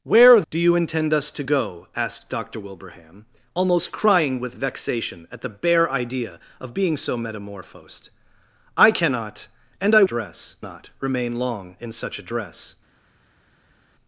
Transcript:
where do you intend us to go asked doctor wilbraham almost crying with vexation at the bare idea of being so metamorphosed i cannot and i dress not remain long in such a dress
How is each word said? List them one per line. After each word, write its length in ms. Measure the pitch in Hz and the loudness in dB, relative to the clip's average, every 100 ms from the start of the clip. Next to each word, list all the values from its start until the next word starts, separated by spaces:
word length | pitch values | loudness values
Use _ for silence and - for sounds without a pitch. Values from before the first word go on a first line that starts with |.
where 380 | 131 214 247 240 160 | 4 6 8 8 4
do 80 | 160 | 2
you 160 | 170 | 2
intend 400 | 175 170 160 156 | 2 0 -2 0
us 160 | 151 139 | 0 0
to 120 | - | -6
go 460 | 135 143 107 87 92 120 | 0 0 0 -8 -10 -6
asked 320 | 113 - - | -4 -6 -6
doctor 320 | 120 110 117 | -8 -6 -10
wilbraham 640 | 98 92 95 87 80 95 - _ _ | -10 -12 -14 -16 -20 -20 -20 _ _
almost 360 | 175 185 175 - | -2 2 2 2
crying 480 | - 214 185 147 131 | 2 4 4 2 -2
with 160 | 123 | -6
vexation 760 | 107 131 - - 120 - 90 82 | -4 -4 -2 -2 -2 -4 -10 -16
at 80 | 120 | -10
the 80 | 131 | -10
bare 420 | 101 175 170 165 | -2 2 4 4
idea 500 | 135 123 127 110 82 - - | 0 -2 -4 -6 -8 -20 -14
of 140 | 127 | -8
being 240 | 120 185 160 | -2 0 0
so 180 | - 120 | -2 -4
metamorphosed 960 | 117 107 101 101 - 90 80 - - _ _ _ _ _ _ - | -4 -8 -10 -12 -14 -18 -18 -18 -18 _ _ _ _ _ _ 4
i 160 | 214 | 6
cannot 560 | 220 165 123 107 - - _ _ _ | 6 -2 -2 -6 -12 -16 _ _ _
and 140 | 202 | 2
i 100 | 214 | 4
dress 520 | 196 120 95 - - - | 4 0 -6 -10 -12 -12
not 320 | 98 87 - _ | -14 -14 -20 _
remain 400 | 135 131 120 120 | -4 -2 -4 -2
long 380 | 123 110 90 92 | -4 -4 -10 -12
in 120 | 120 | -8
such 280 | - 110 - | -6 -6 -8
a 40 | |
dress 520 | 92 117 95 - - - _ _ _ _ _ _ _ _ _ _ _ _ | -6 -6 -6 -10 -12 -14 _ _ _ _ _ _ _ _ _ _ _ _